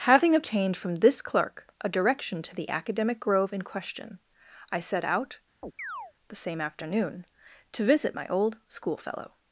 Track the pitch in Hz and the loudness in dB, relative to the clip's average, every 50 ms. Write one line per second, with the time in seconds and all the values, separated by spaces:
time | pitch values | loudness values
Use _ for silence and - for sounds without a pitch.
0 | - 247 254 269 339 339 320 311 320 - 226 202 190 190 180 - - 180 175 165 | 6 6 6 8 8 6 4 4 2 0 0 0 2 0 0 -2 -4 -4 0 6
1 | 196 254 277 - - - - 185 - - _ - - _ _ _ - 202 170 190 | 6 6 6 6 -2 2 2 2 2 2 _ -16 -20 _ _ _ -6 -2 0 2
2 | 185 226 269 262 - - 196 160 160 - - - 156 - - 160 - - 202 214 | 2 2 2 0 -4 -6 -6 -6 -6 -8 -8 -8 -6 -4 -4 -4 -4 -4 -2 0
3 | 220 226 240 220 - 220 196 190 196 190 202 196 185 - - 196 - - - - | 0 0 -2 -2 0 2 2 2 2 2 -2 -8 -8 -6 -8 -8 -8 -8 -10 -10
4 | - - 185 - _ _ _ _ _ - - - - - 196 175 170 - 208 180 | -12 -12 -16 -20 _ _ _ _ _ -20 -20 -20 -10 -6 -4 -2 -2 0 -2 -2
5 | 165 - 170 202 269 - - - _ _ _ _ - - _ - 1077 906 - 1047 | 0 0 0 -2 -2 -4 -12 -20 _ _ _ _ -16 -16 _ -14 -12 -10 -10 -10
6 | 880 698 _ _ _ _ 208 - - 180 165 165 156 151 - - 156 156 180 226 | -12 -14 _ _ _ _ -8 -6 -6 -4 -6 -4 -6 -6 -8 -10 -8 -2 0 0
7 | 202 156 - 185 175 _ _ _ - - - - _ _ - - 214 208 294 294 | 0 -2 -4 -10 -16 _ _ _ -20 -20 -20 -20 _ _ -4 0 4 4 4 4
8 | - - - - 143 - 175 190 208 226 220 - _ _ - - - - 151 - | 2 -2 -4 -6 -6 -2 0 0 0 0 -2 -6 _ _ -10 -6 -4 -4 -6 -4
9 | - - - - - - _ _ _ _ | -6 -10 -8 -8 -10 -14 _ _ _ _